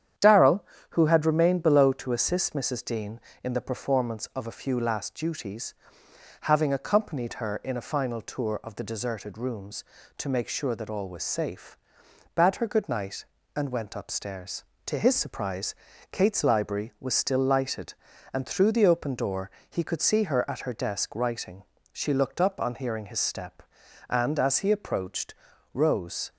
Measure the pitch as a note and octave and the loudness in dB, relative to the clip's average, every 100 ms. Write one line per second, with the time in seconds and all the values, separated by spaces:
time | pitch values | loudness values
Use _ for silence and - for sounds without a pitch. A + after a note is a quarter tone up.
0 | _ _ G#3 G#3 C3+ G3 _ - _ - | _ _ 8 10 8 6 _ -20 _ 2
1 | D#3 D#3+ D#3 D#3 E3+ F3+ D#3+ D3 C3+ C3 | 6 6 4 4 4 4 4 6 6 4
2 | C3 A#2+ - F3+ - C3 - B2 - A2+ | -2 -2 0 -2 -2 -4 -4 -6 -4 -6
3 | G#2 A2+ - - B2+ A#2+ - B2 - C3 | -6 -10 -16 -8 -4 -4 -4 -6 0 0
4 | B2 A2 - - A2+ - C#3 B2 A#2 G#2+ | 0 -6 -6 -8 -8 -8 -2 0 0 -2
5 | - - E3 D#3 G2+ G#2+ - _ - - | -6 -6 -4 -4 -8 -8 -10 _ -20 -20
6 | - - - - - D3+ D3+ C#3 - G#3+ | -20 -20 -20 -10 0 2 4 0 2 0
7 | G#3 C#3 A#2+ - A2 G#2 C3 B2 - D3 | 2 -6 -6 -4 -4 -4 -4 -6 -2 -2
8 | C3 A#2 - - A2+ G#2+ A2+ G#2 A2 A2 | -2 -4 -8 -4 -2 -2 -6 -8 -6 -4
9 | A#2+ A2+ G#2+ G2 B2+ A2 G2 - - - | -4 -4 -8 -6 -6 -6 -10 -14 -16 -20
10 | - - C#3+ B2+ A#2+ - C#3 A2+ G#2+ G#2+ | -20 -10 -2 -2 -2 -4 -2 -2 -4 -4
11 | F#2+ F2 - - D3 F2+ - - _ _ | -6 -8 -6 -4 -4 -6 -16 -20 _ _
12 | _ _ _ - F3+ - A3+ A3 - A2+ | _ _ _ 4 4 4 0 0 0 -4
13 | G2 - - _ _ - C#3+ B2 G#2+ G#2+ | -4 -10 -16 _ _ -6 -2 -4 -4 -8
14 | - - G2+ F#2+ F2+ - _ _ - C#3 | -8 -8 -8 -8 -10 -14 _ _ -6 2
15 | F#3 C4 - - G2+ F#2 - - - - | 2 2 -4 -4 -4 -4 -6 -10 -20 -20
16 | - - G#3 - C#3 A2 G2+ G2+ A2 _ | -14 0 0 2 2 2 2 -2 -4 _
17 | C3 - - C3 C3+ C3+ C3 - E2+ - | -4 -2 0 0 2 2 0 -6 -10 -14
18 | _ - - C3+ C3 - G3+ A3+ G3 E3+ | _ -20 -8 -6 -4 2 4 6 4 4
19 | C#3+ B2+ A2+ F#2+ F#2+ - _ - D#3+ D#3+ | 0 -2 -2 -2 -6 -14 _ -6 -4 -2
20 | - G#3+ F3+ C3 - B2 - A#2 A#2 G2+ | 0 2 2 0 0 -4 -6 -4 -4 -4
21 | - A2+ A#2+ A#2 - F#2 _ _ _ - | -6 -2 -2 -4 -10 -14 _ _ _ -8
22 | - C3+ C3+ - F#3+ E3+ A#2+ A#2+ B2+ A2 | -2 0 0 0 -2 0 -6 -4 -4 -4
23 | G2 A#2 - - F2+ - - _ - - | -6 -6 -6 -6 -10 -14 -20 _ -20 -20
24 | - A#2+ B2 D3+ C3+ - G3 G#3 - G#2 | -4 -2 0 0 0 0 0 -2 -2 -4
25 | F#2 - - - _ _ _ B2 D#3 A2+ | -4 -8 -10 -14 _ _ _ 0 2 2
26 | F2 - - | -2 -10 -10